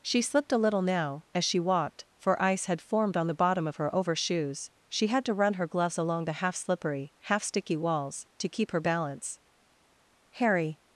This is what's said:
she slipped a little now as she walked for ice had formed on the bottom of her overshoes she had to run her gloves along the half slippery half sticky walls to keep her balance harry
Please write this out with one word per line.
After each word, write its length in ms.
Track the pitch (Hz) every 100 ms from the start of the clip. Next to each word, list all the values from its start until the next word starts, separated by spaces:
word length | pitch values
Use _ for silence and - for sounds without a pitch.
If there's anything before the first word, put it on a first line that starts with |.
she 200 | - 240
slipped 300 | 233 285 285
a 60 | 240
little 240 | 214 202
now 440 | 180 185 151 139 _
as 120 | 180
she 140 | 165 180
walked 460 | 175 180 151 - - _
for 240 | - 185
ice 240 | 190 190
had 160 | - 170
formed 340 | - 220 214
on 120 | 175 165
the 80 |
bottom 320 | 156 180 185 156
of 80 |
her 180 | - 147
overshoes 760 | 185 175 160 - 175 143 139 - _ _
she 180 | - 214
had 160 | 262
to 80 | 254
run 200 | 202 202
her 140 | 190 170
gloves 280 | 175 175
along 300 | 175 165 165
the 140 | 160 156
half 160 | 185
slippery 580 | - - 180 160 139 139 _
half 180 | - 208
sticky 340 | - 202 - 160
walls 480 | 165 160 139 - - _
to 100 | 185
keep 220 | - 220
her 100 | 170
balance 580 | 165 170 151 139 - - _ _ _ _ _ _ _ _ _
harry 480 | - 240 180 156 156 _